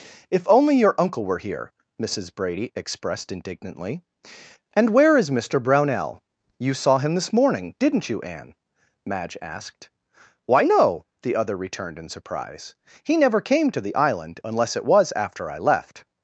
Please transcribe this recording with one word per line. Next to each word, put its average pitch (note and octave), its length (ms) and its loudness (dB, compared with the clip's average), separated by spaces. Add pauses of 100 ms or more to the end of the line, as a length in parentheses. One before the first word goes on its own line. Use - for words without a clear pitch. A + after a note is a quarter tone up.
(300)
"If F3+ 160 0
only C#4 300 6
your G#3+ 200 4
uncle D#3+ 280 -2
were F#2 120 0
here!" D#2+ 380 -8 (240)
Missus G#2 320 -6
Brady F#2 440 -4
expressed - 600 -8
indignantly. F#2+ 680 -10 (720)
"And A3 200 2
where D4 260 6
is E3+ 120 2
Mister C3 300 0
Brownell?" B2 640 0 (340)
"You C3 160 -2
saw C3 260 2
him D3+ 160 0
this F3+ 180 -4
morning, E3 460 0
didn't C#4+ 280 0
you, A2 140 -4
Anne?" D2 340 -14 (500)
Madge F#2 360 -6
asked. - 480 -14 (560)
"Why, C3+ 180 6
no," D4 400 4 (180)
the B2 140 -2
other G#2 220 -2
returned F2+ 420 -10
in D#2+ 80 -14
surprise. D2+ 680 -12 (280)
"He E4 140 0
never A3+ 240 4
came D4+ 300 2
to B2 100 -4
the G2 140 -6
island F#2+ 460 0
unless A2+ 360 -2
it G2 80 -6
was F3 320 4
after F#2+ 320 -6
I D2 80 -10
left." - 480 -2 (180)